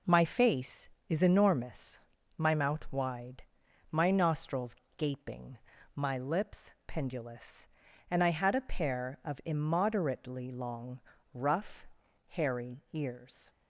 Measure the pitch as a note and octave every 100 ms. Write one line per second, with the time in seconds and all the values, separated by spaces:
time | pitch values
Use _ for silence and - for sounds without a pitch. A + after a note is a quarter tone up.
0 | - E3+ E3+ - A#3+ C3+ B2+ - - -
1 | _ D#3 F3+ F#3 G#3 D3 B2 - - -
2 | _ _ _ - D#3+ D#3 C#3+ D3+ - C3+
3 | C3 B2 B2 B2+ - _ _ _ - D#3
4 | F3 G3 E3+ D#3 - C3 B2 - _ -
5 | D3+ C#3 - A#2 B2 A#2+ - - - -
6 | C#3+ C3 C3 E3 G#3 - - _ - E3
7 | C3+ B2 A#2 A#2 - - - _ _ -
8 | _ F3 F3 D#3+ F#3+ B3+ - - D3+ B2+
9 | B2+ B2+ - C#3+ - D3+ D3+ E3+ G#3 G#3
10 | D#3 B2 - B2+ B2+ B2 B2 A#2+ B2 B2
11 | - _ _ B2 C#3 E3+ - - - -
12 | _ _ _ - D3 B2 B2 C#3 _ D#3+
13 | C#3 B2 B2 - - _